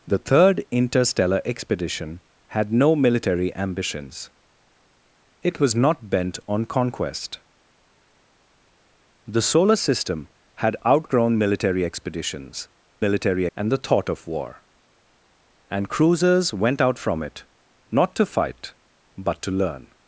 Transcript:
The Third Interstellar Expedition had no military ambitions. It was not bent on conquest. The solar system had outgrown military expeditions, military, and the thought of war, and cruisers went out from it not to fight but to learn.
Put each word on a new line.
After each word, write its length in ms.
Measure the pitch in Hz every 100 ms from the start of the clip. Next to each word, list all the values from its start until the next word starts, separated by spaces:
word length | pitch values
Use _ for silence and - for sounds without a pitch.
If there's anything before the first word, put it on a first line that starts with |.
| -
The 100 | 98
Third 480 | - 139 190 185 -
Interstellar 680 | 123 123 127 123 - 92 95
Expedition 760 | 113 123 - 92 85 - 80 85 _ _ _
had 260 | 110 104
no 220 | 117 147
military 600 | 156 131 120 104 90 92
ambitions. 760 | - 95 92 - 76 69 - - _ _ _ _ _ _ _ _ _ _ _
It 160 | 175 -
was 160 | 139
not 340 | 110 135 165 107
bent 300 | 95 90 - -
on 180 | 104
conquest. 720 | 113 131 123 - 76 73 - - _ _ _ _ _ _ _ _ _ _ _ _ _ _ _ _ _ _ -
The 160 | 110
solar 320 | - 160 196
system 540 | 220 - 127 - 80 69 _ _
had 200 | - 110 -
outgrown 520 | - 147 156 123 117 113
military 480 | 104 101 101 92
expeditions, 840 | 85 - 90 82 - 73 67 - - _ _ _
military, 480 | 104 101 104 92 87 -
and 140 | 107
the 80 | 131
thought 300 | - 117 92
of 180 | 82 -
war, 380 | 80 60 - _ _ _ _ _ _ _ _ _ _ _
and 200 | 98 101
cruisers 680 | - 160 170 180 180 180
went 260 | 98 113 139
out 200 | 127 127
from 240 | - 80
it 220 | 73 - - _ _ _ _
not 240 | 120 180 -
to 100 | 214
fight 480 | - 73 - - _ _ _ _ -
but 240 | 95 85
to 100 | -
learn. 380 | 95 92 69 57 _